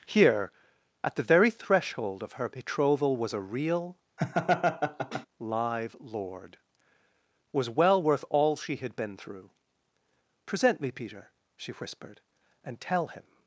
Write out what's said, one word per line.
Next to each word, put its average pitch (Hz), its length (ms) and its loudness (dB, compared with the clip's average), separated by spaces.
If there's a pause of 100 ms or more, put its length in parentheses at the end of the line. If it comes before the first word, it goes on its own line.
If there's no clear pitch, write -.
Here, 113 460 4 (520)
at - 120 -4
the 135 80 -2
very 175 260 8
threshold 117 720 -2
of 104 100 -12
her 120 160 -6
betrothal, 139 680 0
was 113 160 -2
a 107 60 -4
real, 160 580 -4 (1400)
live 113 600 -4
lord. 95 580 -10 (960)
was 127 180 0
well 175 320 4
worth 151 280 2
all 151 260 2
she 143 200 -8
had 123 200 -10
been 104 200 -6
through. 95 340 -16 (960)
"Present 208 360 2
me, 131 100 -2
Peter," 101 380 -12 (260)
she - 160 -12
whispered, - 480 -14 (440)
"and 123 160 -12
tell 175 280 -2
him." - 160 -16 (240)